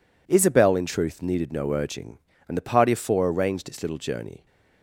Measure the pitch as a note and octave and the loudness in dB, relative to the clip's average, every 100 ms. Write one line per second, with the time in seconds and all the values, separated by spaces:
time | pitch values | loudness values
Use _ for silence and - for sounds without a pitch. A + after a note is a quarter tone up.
0 | _ _ _ F#3 F#3 B2 G2+ F#2 F2 - | _ _ _ 2 4 6 6 4 -2 -2
1 | E2 - F2+ F2+ D2+ D#2 C#2+ D2 D2 - | -4 -4 -4 -2 -2 -4 -2 -2 -4 -8
2 | - - _ _ - E2+ - A#2+ A#2 A#2 | -14 -18 _ _ -8 -8 2 4 4 2
3 | - G2 F2+ E2+ F#2+ F#2+ - - E2+ D#2 | 0 0 0 0 -2 -2 -10 -10 -8 -6
4 | - A#1+ G#1+ G1+ _ _ _ _ | -6 -8 -8 -16 _ _ _ _